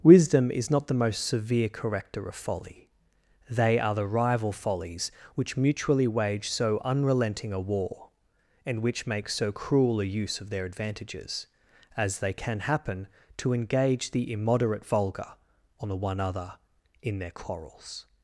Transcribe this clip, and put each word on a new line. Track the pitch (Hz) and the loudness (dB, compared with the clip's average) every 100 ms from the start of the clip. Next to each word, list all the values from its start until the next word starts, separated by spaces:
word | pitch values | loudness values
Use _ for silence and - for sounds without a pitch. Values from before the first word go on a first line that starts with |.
Wisdom | 160 180 156 139 123 | 12 12 12 4 2
is | 131 113 | -2 0
not | 147 - | 0 2
the | |
most | 131 113 104 - | 0 2 0 -4
severe | 120 107 120 110 | -4 0 0 0
corrector | - 113 101 - 104 95 | -4 -4 -4 -6 -10 -10
of | |
folly. | - - 87 90 - - _ _ _ _ _ - | -8 -6 -6 -8 -20 -20 _ _ _ _ _ -6
They | 117 113 117 | 0 2 4
are | 113 | 2
the | 104 101 | 0 0
rival | 113 120 120 110 | 0 2 2 0
follies | 98 113 92 87 85 - - - | -2 -2 -2 -4 -8 -10 -10 -10
which | - 127 - | -6 -4 0
mutually | 135 147 - 135 127 | 0 0 0 2 2
wage | 110 104 104 - | 0 -2 -2 -6
so | - 113 107 127 | -2 0 0 0
unrelenting | 135 139 131 110 104 110 | 0 2 2 0 -4 -6
a | 95 | -6
war, | 95 101 92 - - _ _ _ _ _ | -2 -4 -4 -8 -18 _ _ _ _ _
and | - 113 | -6 -2
which | 117 - - | -2 -2 -4
make | 107 - | -6 -4
so | - 107 | -4 -4
cruel | - - 139 127 110 | -4 0 2 4 2
a | 98 | -2
use | 104 98 - | -2 -4 -6
of | 101 | -8
their | 101 | -6
advantages, | 92 92 107 104 - 92 - - - _ _ _ _ - | -6 -6 -8 -8 -12 -12 -10 -10 -12 _ _ _ _ -4
as | 101 - | -2 -2
they | 98 | -4
can | 95 - 104 | -4 -6 -4
happen | 95 151 - 95 98 _ _ - | -2 -2 -2 -8 -10 _ _ -6
to | 131 | -2
engage | 123 110 131 135 127 - | -2 0 0 2 0 -2
the | 123 120 | -4 -4
immoderate | 110 107 120 120 107 - | -4 0 2 2 -2 -2
vulgar, | 107 98 - - - _ _ _ _ | 0 0 -4 -14 -18 _ _ _ _
on | 107 | -8
the | 95 | -4
one | 98 95 | -4 -2
other, | 95 92 90 - _ _ _ _ | -4 -4 -10 -16 _ _ _ _
in | 123 98 | -8 -6
their | 87 | -8
quarrels. | - - 87 76 - - - - _ | -12 -10 -10 -12 -18 -18 -18 -18 _